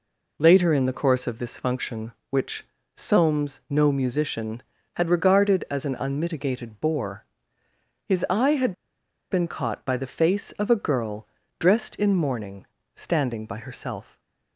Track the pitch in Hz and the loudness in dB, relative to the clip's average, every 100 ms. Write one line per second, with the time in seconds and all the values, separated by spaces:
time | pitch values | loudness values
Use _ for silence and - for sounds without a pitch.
0 | _ _ _ _ 156 185 175 147 131 127 | _ _ _ _ 6 6 4 2 0 0
1 | 139 127 - 117 120 - 127 127 - 113 | 2 2 0 -6 -8 -4 -4 -2 -4 -8
2 | 110 _ _ 135 - - - _ _ - | -8 _ _ -2 -2 -10 -14 _ _ -12
3 | - 208 160 151 147 - _ 143 151 139 | 0 2 4 2 -2 -6 _ 2 2 2
4 | 127 131 147 - 110 113 _ _ _ - | 0 0 -2 -4 -6 -8 _ _ _ -4
5 | 170 170 185 196 202 190 - 143 139 131 | 0 2 4 4 4 0 0 -4 -4 -4
6 | 135 139 165 143 139 127 117 107 160 156 | -2 -2 -4 -4 -4 -4 -8 -4 -2 -2
7 | 101 101 _ _ _ _ _ _ _ _ | -4 -6 _ _ _ _ _ _ _ _
8 | _ 185 - 202 269 294 254 180 _ _ | _ -2 2 2 2 2 0 -4 _ _
9 | _ _ _ 180 175 - 127 - - 127 | _ _ _ -2 -2 -2 -4 -2 -2 -2
10 | 131 - 165 202 - - 208 220 - 131 | -4 0 2 2 -4 -6 0 0 2 -2
11 | 110 104 _ _ _ _ 170 226 - - | -2 -8 _ _ _ _ 2 2 -2 -2
12 | 208 190 147 120 101 101 - _ _ - | 0 2 0 -2 -6 -12 -18 _ _ -16
13 | - 160 131 113 107 110 135 - 127 104 | -2 0 0 -4 -6 -8 -8 -10 -8 -8
14 | - _ _ _ _ | -10 _ _ _ _